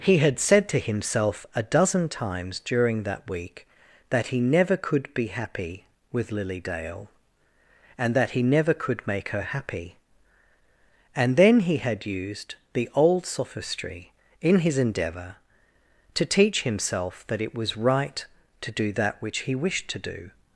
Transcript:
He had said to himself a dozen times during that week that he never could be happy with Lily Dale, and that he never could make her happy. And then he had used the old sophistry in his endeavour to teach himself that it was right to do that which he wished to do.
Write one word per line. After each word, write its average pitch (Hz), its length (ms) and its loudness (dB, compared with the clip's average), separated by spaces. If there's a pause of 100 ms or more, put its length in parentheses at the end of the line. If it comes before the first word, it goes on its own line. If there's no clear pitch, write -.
He 190 160 6
had 139 220 4
said 202 300 4
to 139 100 0
himself 107 640 -2 (100)
a 120 60 0
dozen 170 480 2
times 92 500 -6
during 117 440 0
that 98 260 -8
week 90 380 -10 (420)
that 120 180 0
he 127 140 -2
never 175 340 4
could - 380 -4
be 117 140 -2
happy 95 580 -8 (260)
with 117 200 -4
Lily 95 280 -4
Dale, 85 520 -10 (880)
and 117 160 0
that 120 160 4
he 123 100 0
never 151 320 4
could - 320 -4
make 101 240 -2
her 101 140 -4
happy. 92 540 -8 (1160)
And 127 220 2
then 220 240 8
he 170 160 0
had 110 300 -4
used 98 480 -8 (180)
the 120 220 -2
old 175 320 4
sophistry - 840 -8 (300)
in 180 200 4
his 156 180 2
endeavour 90 560 -2 (800)
to 170 100 0
teach 202 380 2
himself 98 640 -4
that 110 140 -4
it 110 120 -6
was 110 240 -4
right 135 480 0 (360)
to - 100 -10
do 107 220 -2
that 104 280 -2
which 107 200 -6
he 131 120 -4
wished 151 360 -4
to - 100 -8
do. 90 320 -10 (240)